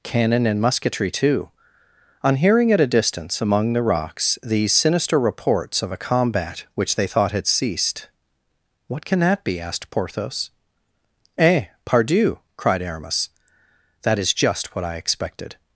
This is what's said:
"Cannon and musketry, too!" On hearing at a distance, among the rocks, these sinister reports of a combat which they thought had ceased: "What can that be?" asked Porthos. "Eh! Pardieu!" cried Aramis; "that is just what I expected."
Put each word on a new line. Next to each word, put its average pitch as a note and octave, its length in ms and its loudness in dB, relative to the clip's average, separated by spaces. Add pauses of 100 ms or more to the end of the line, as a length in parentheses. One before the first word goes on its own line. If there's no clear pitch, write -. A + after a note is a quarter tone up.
"Cannon A#2 440 2
and G#2 120 2
musketry, A2 520 0
too!" C3 400 0 (720)
On C3+ 140 4
hearing A3 340 4
at G3 100 4
a B2 140 2
distance, - 440 -2
among G#2+ 340 2
the A#2+ 100 0
rocks, D#2+ 580 -2
these G#2+ 320 0
sinister D#3+ 460 2
reports G#2+ 600 0
of F#2+ 100 -6
a F#2 120 -10
combat G#2+ 640 0 (100)
which - 200 -2
they G2+ 120 0
thought G2+ 240 2
had G2 160 -2
ceased: - 640 -4 (760)
"What - 180 -8
can F#3+ 140 2
that F3+ 240 2
be?" F2+ 160 -4
asked E2+ 320 -8
Porthos. G#2+ 580 -4 (880)
"Eh! E3 300 4 (180)
Pardieu!" B2+ 540 2 (180)
cried F#2+ 240 2
Aramis; D#2+ 480 -6 (720)
"that A2 160 2
is F#2+ 160 -2
just - 420 0
what F#2 80 -4
I E2+ 120 -6
expected." - 640 -6 (180)